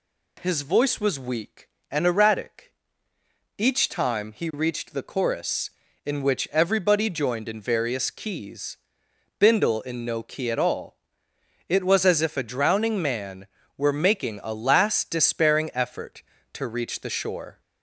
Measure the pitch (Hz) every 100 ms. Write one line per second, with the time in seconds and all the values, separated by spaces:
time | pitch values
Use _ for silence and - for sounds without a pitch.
0 | _ _ _ - 180 151 139 202 262 -
1 | 208 143 127 120 104 - _ _ _ 147
2 | 175 175 208 160 78 - _ _ _ _
3 | _ _ _ _ _ - 233 254 - -
4 | 139 113 107 107 165 147 160 156 - 139
5 | - 190 175 87 - - - _ _ _
6 | - 147 139 127 - 151 170 214 185 208
7 | 220 156 139 113 110 110 104 117 117 131
8 | - - 214 170 101 101 - - _ _
9 | _ _ _ _ 214 226 139 110 127 123
10 | 120 113 - - 120 117 170 98 85 _
11 | _ _ _ _ _ _ _ 190 185 190
12 | 190 156 160 - 117 127 147 196 226 214
13 | 156 117 98 95 95 _ _ - 143 143
14 | 180 220 120 104 107 110 120 151 214 -
15 | - 165 - - 156 151 156 127 123 -
16 | 85 - _ _ _ - 131 117 117 -
17 | 120 - 117 90 85 - _ _